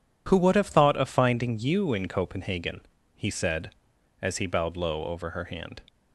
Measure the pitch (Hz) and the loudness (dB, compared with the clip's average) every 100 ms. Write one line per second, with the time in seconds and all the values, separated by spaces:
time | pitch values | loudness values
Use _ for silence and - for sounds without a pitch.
0 | _ _ - 190 180 202 190 - 147 143 | _ _ 2 4 6 4 4 6 6 4
1 | 131 - 123 120 120 110 123 190 185 104 | 0 4 4 2 -2 -2 0 0 0 -2
2 | 92 - 87 95 90 90 82 - _ _ | -2 -4 -4 -6 -4 -4 -4 -10 _ _
3 | _ _ 107 - 92 80 101 _ _ _ | _ _ -6 -2 -2 -2 -8 _ _ _
4 | _ _ 95 - 92 90 82 85 85 78 | _ _ -6 -4 -4 -2 -2 -4 -4 -4
5 | 80 85 82 87 87 85 80 - _ _ | -6 -8 -8 -8 -10 -12 -12 -16 _ _
6 | _ | _